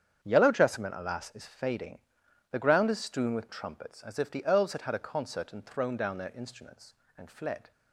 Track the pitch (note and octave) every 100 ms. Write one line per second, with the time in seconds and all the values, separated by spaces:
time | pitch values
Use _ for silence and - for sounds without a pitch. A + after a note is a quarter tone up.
0 | _ _ G#2 B2+ C4 A#3 C#3+ - G2 -
1 | F2+ F2 - G#2+ - - C3 A2+ F2 -
2 | _ _ _ _ _ B2 B2+ D#3+ A3 G#3+
3 | - C3+ A#2+ A#2 A2 - F#2+ D#2 - -
4 | - G#2+ C#3+ C#3+ D3+ G3 G3 D3+ - A2
5 | - - A#2+ - E2+ G2+ - - B2+ A#2+
6 | G#2 F#2 F#2 A#2 B2 - F2 D#2 - _
7 | _ - F2+ - D#3 - - _ _